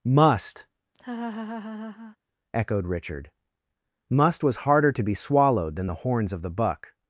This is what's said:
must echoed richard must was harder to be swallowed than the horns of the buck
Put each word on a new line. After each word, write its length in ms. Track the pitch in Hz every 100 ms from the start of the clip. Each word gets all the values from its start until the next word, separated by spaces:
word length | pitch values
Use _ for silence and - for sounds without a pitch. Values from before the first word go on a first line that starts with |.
must 600 | 120 135 156 117 - - - _ _ _ 247 233 233 214 214 226 214 214 220 214 226 214 _ _ _
echoed 320 | 117 107 104 87
richard 460 | 87 - 73 69 _ _ _ _ _ _ _ _
must 340 | 131 156 -
was 240 | 143 120 143
harder 260 | 147 147
to 120 | 127
be 100 | 104
swallowed 600 | 98 - 143 139 117 80 78
than 120 | 92
the 140 | 85
horns 320 | 127 120 101
of 100 | 92
the 80 | 90
buck 440 | 87 110 78 - _